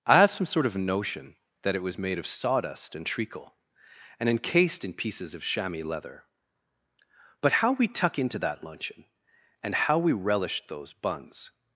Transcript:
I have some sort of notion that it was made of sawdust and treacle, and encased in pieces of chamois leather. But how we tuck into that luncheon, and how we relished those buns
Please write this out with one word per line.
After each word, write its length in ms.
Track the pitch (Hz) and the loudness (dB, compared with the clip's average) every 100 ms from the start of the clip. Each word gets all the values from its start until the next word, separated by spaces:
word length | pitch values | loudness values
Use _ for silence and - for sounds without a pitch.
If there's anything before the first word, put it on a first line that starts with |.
I 120 | - 143 | 8 8
have 140 | 202 | 8
some 160 | - 185 | 4 0
sort 180 | 165 | 2
of 100 | 131 | 2
notion 600 | 95 95 98 107 - - - _ _ | 0 0 0 -2 -8 -12 -20 _ _
that 140 | 98 | -2
it 80 | 95 | -2
was 140 | 92 90 | -4 -4
made 200 | 95 87 | -2 -2
of 80 | |
sawdust 720 | - - 127 127 82 - - | -4 -2 0 0 -2 -8 -8
and 100 | - | -8
treacle, 480 | - - 110 - - _ _ _ - - - - | -6 -4 -4 -6 -14 _ _ _ -20 -20 -20 -2
and 80 | 117 | 2
encased 560 | 117 - 170 180 - | 2 2 2 2 0
in 100 | 98 | -6
pieces 420 | - 110 - 85 | -4 -6 -6 -8
of 80 | 82 | -8
chamois 400 | - - 95 82 | -4 -4 -2 -4
leather. 400 | 80 80 71 67 _ _ _ _ _ _ _ _ _ _ - _ | -4 -6 -6 -16 _ _ _ _ _ _ _ _ _ _ -20 _
But 140 | 143 | 2
how 200 | - 226 | 4 2
we 140 | 262 233 | 2 0
tuck 300 | - 170 - | 2 0 2
into 220 | 127 104 | -2 0
that 240 | 80 73 | -4 -4
luncheon, 420 | 80 78 - - - _ _ _ _ _ | -12 -10 -12 -12 -20 _ _ _ _ _
and 140 | 107 | -4
how 240 | - - 160 | -2 2 2
we 140 | 170 | 2
relished 540 | 110 95 104 90 - - | 2 2 2 0 -4 -8
those 240 | 76 76 | -10 -10
buns 580 | - 98 80 80 - - _ _ | -4 -4 -4 -10 -14 -14 _ _